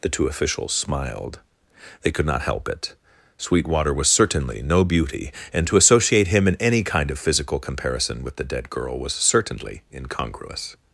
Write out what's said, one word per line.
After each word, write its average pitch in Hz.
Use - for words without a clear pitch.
The -
two -
officials -
smiled; -
they -
could 73
not 67
help -
it. -
Sweetwater 78
was 69
certainly 62
no 85
beauty, 85
and 82
to 107
associate 107
him 98
in 90
any 117
kind 73
of 67
physical 71
comparison 62
with 64
the -
dead 64
girl 64
was 64
certainly -
incongruous. -